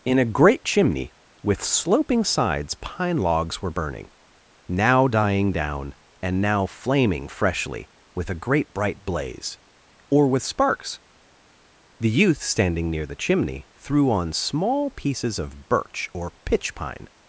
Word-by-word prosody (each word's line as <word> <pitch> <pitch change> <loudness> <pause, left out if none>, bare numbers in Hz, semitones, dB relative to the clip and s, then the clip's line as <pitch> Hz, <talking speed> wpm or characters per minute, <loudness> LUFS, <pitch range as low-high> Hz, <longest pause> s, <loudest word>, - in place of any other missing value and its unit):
In 130 +1 +2
a 130 - +5
great 110 - +6
chimney 65 -2 +1 0.3
with - - 0
sloping 235 - +3
sides 75 - 0
pine 175 - -4
logs 85 - 0
were 95 - -3
burning, 80 -7 -6 0.5
now 125 +9 +4
dying 100 -4 +2
down 70 -4 -4 0.3
and 95 0 -1
now 105 -1 +2
flaming 95 - 0
freshly - - -3 0.3
with 90 -1 -5
a - - -2
great 80 - -1
bright - - -3
blaze - - -6 0.5
or 145 0 +6
with 130 -1 +2
sparks, - - -1 1.0
the 115 - +1
youth 160 - +4
standing 85 -6 0
near 80 -1 -4
the - - -11
chimney 70 +3 -1
threw 140 -1 +2
on 90 -8 0
small 245 - 0
pieces 125 - -3
of 70 -1 -9
birch - - -1
or 85 -1 -7
pitch - - -1
pine. - - -10
100 Hz, 140 wpm, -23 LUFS, 80-135 Hz, 1.0 s, great